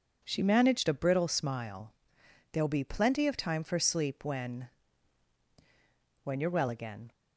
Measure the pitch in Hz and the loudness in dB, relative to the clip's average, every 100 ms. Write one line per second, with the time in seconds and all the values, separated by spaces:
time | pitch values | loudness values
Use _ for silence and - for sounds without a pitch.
0 | _ _ - - 196 220 254 247 - 143 | _ _ -8 0 4 6 6 4 0 2
1 | 170 185 170 - 147 131 113 95 110 _ | 2 4 2 -2 -2 -4 -6 -10 -14 _
2 | _ _ - - _ 160 151 147 135 - | _ _ -20 -20 _ -2 0 0 -2 2
3 | 220 269 294 - 180 160 160 175 - 170 | 2 2 0 -2 -4 -4 -2 0 0 0
4 | 147 - 147 135 123 123 127 _ _ _ | -2 -4 -6 -4 -6 -8 -12 _ _ _
5 | _ _ _ _ _ _ _ _ _ _ | _ _ _ _ _ _ _ _ _ _
6 | _ _ - 135 160 175 131 117 110 104 | _ _ -6 -2 -2 0 -2 -4 -10 -12
7 | 113 _ _ | -16 _ _